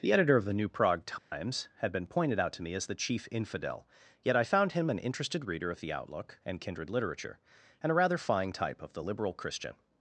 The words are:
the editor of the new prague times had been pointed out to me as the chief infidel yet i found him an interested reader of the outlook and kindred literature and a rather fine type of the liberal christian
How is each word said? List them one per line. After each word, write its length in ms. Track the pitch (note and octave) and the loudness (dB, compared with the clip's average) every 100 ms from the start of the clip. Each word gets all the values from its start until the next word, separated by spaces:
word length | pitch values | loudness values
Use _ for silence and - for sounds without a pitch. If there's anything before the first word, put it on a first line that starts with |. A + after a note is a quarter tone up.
the 100 | F3 | 4
editor 240 | G3+ D3+ | 4 6
of 100 | B2+ | 6
the 80 | G2+ | 4
new 140 | G2+ G#2 | 0 -2
prague 380 | - G#2 F2 | 4 4 4
times 600 | - - _ - G2+ C3+ - _ | -2 -12 _ -6 -4 -6 -10 _
had 140 | G#2+ | -2
been 160 | F#2 F2+ | -2 -2
pointed 320 | F3 D#3+ G2+ | 0 2 2
out 140 | E2+ | 0
to 100 | - | -2
me 100 | E2+ | -6
as 140 | F#2 - | -4 -4
the 80 | |
chief 320 | G2+ - A#2 - | -6 -2 -4 -2
infidel 580 | A2+ G#2+ F2+ C#2 A#1+ _ - - _ | -6 -4 -4 -6 -6 _ -20 -20 _
yet 120 | - | 2
i 80 | A#2+ | 2
found 280 | A#2 G3 G3 | 4 4 4
him 180 | E3+ E3 | 2 0
an 80 | G#2+ | 0
interested 480 | B2+ - C#3+ F3 | -2 -4 -4 -4
reader 240 | A#2 E2 F2 | -4 -4 -4
of 100 | E2+ | -4
the 140 | D#2 | -4
outlook 460 | D2 B1 D2+ - - - | -6 -6 -10 -10 -12 -8
and 160 | F#2 | -6
kindred 280 | - E2 D#2+ | -6 -8 -2
literature 480 | A#2+ G2+ C#2+ - - _ - - _ | -2 -2 -4 -10 -14 _ -20 -20 _
and 80 | D#3 | 2
a 40 | D#3+ | 4
rather 220 | F3+ F3 | 4 2
fine 360 | - G2+ F#2+ | 2 2 2
type 280 | F2 D#2+ B1+ | -2 -4 -4
of 120 | D2+ | -10
the 100 | - | -6
liberal 320 | D#2+ G#2+ G#2 | -4 -2 -2
christian 400 | - D#2 - B1 - _ _ | -2 -6 -6 -10 -14 _ _